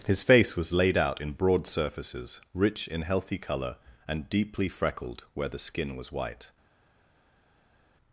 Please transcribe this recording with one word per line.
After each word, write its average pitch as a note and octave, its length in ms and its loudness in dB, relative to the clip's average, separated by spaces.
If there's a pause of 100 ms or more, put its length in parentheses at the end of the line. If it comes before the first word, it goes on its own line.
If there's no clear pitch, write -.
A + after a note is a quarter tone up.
His G2 160 4
face B2 320 6
was E2+ 180 0
laid F2+ 240 4
out D2 240 0
in D2+ 140 -6
broad F#2 340 2
surfaces, C#2+ 720 -4 (140)
rich G2+ 320 2
in E2 160 -4
healthy F#2+ 340 -2
colour C2 400 -6 (300)
and D#2 220 -6
deeply G2+ 400 0
freckled C2+ 560 -6 (100)
where C#2+ 140 -4
the B1+ 100 -8
skin C#2 380 -4
was B1+ 160 -12
white. B1+ 380 -8 (1600)